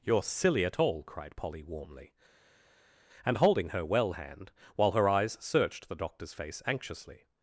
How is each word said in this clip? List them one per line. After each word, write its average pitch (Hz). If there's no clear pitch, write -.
"You're 110
silly 131
at -
all," 92
cried -
Polly 80
warmly, 76
and 120
holding 143
her 87
well 98
hand, 71
while 101
her 101
eyes 98
searched -
the 90
doctor's 82
face 78
anxiously. -